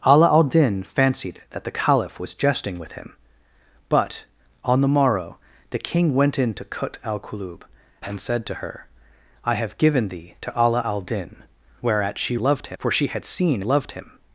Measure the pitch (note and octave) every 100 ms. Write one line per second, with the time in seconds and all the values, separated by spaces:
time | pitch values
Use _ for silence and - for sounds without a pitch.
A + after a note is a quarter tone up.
0 | C3 D3 E3 D#3 D3 E3 C3+ G2 - -
1 | C3+ B2+ F#2 - - - - - - C3+
2 | F#2 - F#2 - C#3 C3+ - F2 D#2+ -
3 | - - _ _ _ _ _ _ _ C#3+
4 | G#2 - - _ _ _ - B2+ C#3 C#3+
5 | C#3 G2+ F2 - _ _ _ A#2 - E3+
6 | E3+ C3 C#3+ C#3+ B2 G#2 - - C3+ -
7 | A2+ G#2 - G#2 F#2+ E2+ - _ _ _
8 | - G2+ - A#2+ G#2+ F2 F2 - - -
9 | _ _ _ _ - A2+ G#2+ - D#3 D3
10 | G#2 F2+ E2+ - - A#2+ A#2 A#2 A#2 G#2
11 | F#2 G#2+ F2 - - _ _ _ A#2+ G#2+
12 | G2+ - - B2 B2 C#3+ - - A#2+ -
13 | C#3+ C3+ - - F3+ A2+ G2 C#3+ - F#2
14 | - _ _